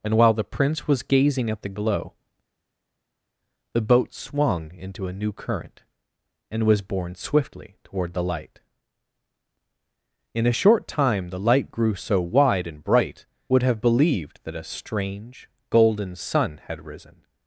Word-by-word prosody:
And 110 +1 0
while 115 -1 +7
the 110 0 -2
Prince 140 +9 -2
was 140 -4 +2
gazing 135 -3 +2
at 110 -1 -4
the 100 - -6
glow, 105 +1 -3 1.6
the 115 - +1
boat 125 +3 +3
swung 100 - -2
into 95 +1 -8
a - - -6
new 105 +3 -4
current, - - -7 0.7
and 110 0 0
was 105 -2 +5
borne 95 -2 -5
swiftly 145 -9 -2
toward 90 -3 -5
the 90 - -2
light. 90 -3 -6 1.7
In 115 +1 0
a 120 - +5
short 210 - +5
time 110 - 0
the 90 0 -7
light 120 +6 +2
grew 110 -2 0
so 95 0 0
wide 100 -1 +3
and 75 -3 -11
bright - - +2 0.2
would 130 -1 +4
have 125 -4 +1
believed 120 - +2
that 80 - -9
a 80 - -7
strange, 100 +7 -7 0.2
golden 110 -5 +4
sun 75 -3 -1
had - - -8
risen. - - -16
110 Hz, 150 wpm, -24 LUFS, 95-125 Hz, 1.7 s, while